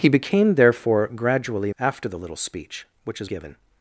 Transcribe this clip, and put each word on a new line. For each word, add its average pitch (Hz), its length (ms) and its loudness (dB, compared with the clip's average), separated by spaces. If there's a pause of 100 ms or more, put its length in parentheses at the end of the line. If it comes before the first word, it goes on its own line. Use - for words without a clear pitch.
He 156 80 6
became 196 460 4
therefore 117 580 4
gradually 117 640 -2
after 127 300 -4
the 92 100 -8
little 85 200 -10
speech - 500 -12 (160)
which - 160 -10
has 101 100 -10
given. 78 300 -12 (240)